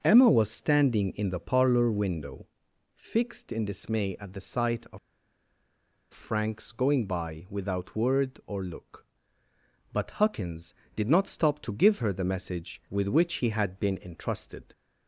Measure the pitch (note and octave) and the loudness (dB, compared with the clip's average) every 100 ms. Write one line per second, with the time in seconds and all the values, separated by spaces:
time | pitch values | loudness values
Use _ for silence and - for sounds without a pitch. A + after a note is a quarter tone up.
0 | D#3 A3+ B3+ B2 G#2+ - - D3 C#3+ A2 | 8 8 8 6 2 -2 2 4 4 2
1 | G2 - G2+ F2 - B2+ C3 A#2+ A#2+ G#2 | 0 0 -2 -2 0 2 4 4 2 2
2 | G2 E2+ D2 C2 - _ _ _ _ _ | 0 -2 -6 -12 -16 _ _ _ _ _
3 | - A3+ A#3+ - - A2 G2+ G2 - A2 | -2 -2 -2 -6 -6 -4 -2 -4 -4 -2
4 | G2 - G2 G2 - B2+ A#2+ A#2 - G2+ | -2 -4 -10 -8 -6 -2 -2 -2 -8 -18
5 | _ _ _ _ _ _ _ _ _ _ | _ _ _ _ _ _ _ _ _ _
6 | _ - - G#2+ G#2+ G#2+ - - C3 C#3+ | _ -20 -4 -2 -2 -4 -12 -2 0 0
7 | G2 F2 E2 D#2+ F#2 G2+ F#2+ F#2 F2+ G#2+ | 0 -4 -4 -8 -8 -6 -4 -4 -4 -2
8 | A#2+ C3+ C3+ - - G2+ F#2 E2 _ - | 0 0 -2 -6 -10 -6 -6 -8 _ -20
9 | _ _ _ _ _ _ _ _ _ G#2+ | _ _ _ _ _ _ _ _ _ -4
10 | G2+ - G#3+ G#3+ F2 E2 - _ _ - | -4 0 0 0 -6 -6 -12 _ _ -4
11 | G#2+ E3+ G3 - D#3 C#3+ - G#2+ G3 G#3 | 2 2 2 0 0 0 -6 2 2 4
12 | A2+ F#2 F#2 F#2 - F2 E2+ - _ G2+ | -2 0 0 -2 -2 -6 -8 -16 _ -2
13 | G2 C3 F3+ - A#2+ A2 G2+ F#2+ G2+ F#2+ | 2 2 0 -2 -2 0 -2 0 -2 -2
14 | F#2 E2+ - G#2 - C#2+ - - _ _ | -6 -8 -6 -6 -6 -12 -16 -20 _ _